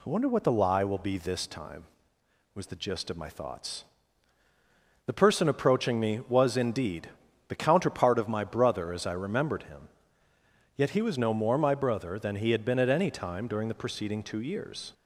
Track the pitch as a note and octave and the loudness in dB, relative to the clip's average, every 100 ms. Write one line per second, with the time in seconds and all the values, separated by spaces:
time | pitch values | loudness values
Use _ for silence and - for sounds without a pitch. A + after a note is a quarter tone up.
0 | - F#3 C4+ A#3 - A2+ F#2 F#2+ G2 G2 | -4 -2 0 2 2 4 4 4 2 -2
1 | G2 G2 F2+ F2+ - - D2+ D#2+ E2 _ | -2 -4 -4 -4 -6 -10 -12 -16 -18 _
2 | _ _ _ _ _ G2+ F#2 - G2+ F#2 | _ _ _ _ _ -14 -12 -8 -6 -6
3 | - E2+ D#2 - C#2+ A#1+ - - - _ | -6 -8 -8 -10 -10 -8 -10 -10 -14 _
4 | _ _ _ _ _ _ _ _ _ _ | _ _ _ _ _ _ _ _ _ _
5 | - - G3+ G3+ D#3+ C3 C#3+ B2+ - A#2 | -8 6 6 6 2 4 4 4 2 0
6 | A2 G#2+ C3 B2 C3 A#2+ A#2+ A2+ A#2 E2 | 0 -2 2 4 4 2 0 0 -2 -4
7 | - - _ _ _ - D#3 F3 F3 - | -10 -20 _ _ _ -2 4 4 4 4
8 | B2+ A#2 G#2+ G#2+ G2+ A2+ B2 G2+ E2+ F2+ | 4 4 0 -4 -2 2 2 2 -4 -6
9 | G2 F2 G2 A#2 D3+ G2+ - C#2+ - _ | -4 -4 -2 -2 -2 -4 -8 -18 -20 _
10 | _ _ _ _ _ _ _ - C#3+ G3+ | _ _ _ _ _ _ _ -2 0 2
11 | A3+ C#3 A2+ A2 G#2+ C3+ D3 C#3 C3+ G2+ | -2 0 0 2 2 2 2 2 0 -2
12 | E2+ G#2 G#2+ G2+ A2+ A2 G#2+ B2+ B2+ D3 | -4 -6 -4 -2 0 0 2 0 2 2
13 | G3 - F2+ F2 A#2 G#2+ A2 A2 A#2 - | 0 -4 -6 -6 -4 -4 -4 -6 -8 -6
14 | G#2+ G#2+ G#2 A2 B2+ G#3 - - - - | -4 -6 -6 -8 -6 -8 -8 -12 -14 -16